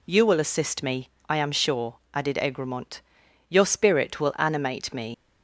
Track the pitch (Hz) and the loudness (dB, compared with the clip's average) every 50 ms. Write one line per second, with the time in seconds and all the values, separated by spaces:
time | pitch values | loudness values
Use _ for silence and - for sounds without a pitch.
0 | _ - 170 208 233 220 185 156 151 - - - 151 - - - 143 131 127 131 | _ 4 4 6 6 6 4 4 2 0 -2 -2 -2 -2 -4 -4 -4 -4 -4 -6
1 | 131 _ _ _ _ - 156 156 147 147 143 - - - 139 120 117 117 117 _ | -8 _ _ _ _ -4 -2 0 0 0 0 0 0 0 0 -2 -4 -6 -8 _
2 | _ _ - 143 135 143 135 - 120 143 131 - 135 127 127 127 123 _ - - | _ _ -6 -4 -2 -2 -2 -2 -2 -2 -4 -6 -8 -6 -6 -8 -10 _ -18 -20
3 | _ _ _ _ _ _ _ _ _ _ 165 185 202 - - - - 208 175 139 | _ _ _ _ _ _ _ _ _ _ 4 4 4 4 2 2 4 4 4 4
4 | 127 - - - 151 143 - - 151 156 156 147 143 131 131 - - - - 127 | 2 0 -2 -2 -2 -2 0 0 -2 0 0 -2 -4 -4 -6 -6 -10 -10 -8 -8
5 | 113 113 120 _ _ _ _ _ | -8 -10 -12 _ _ _ _ _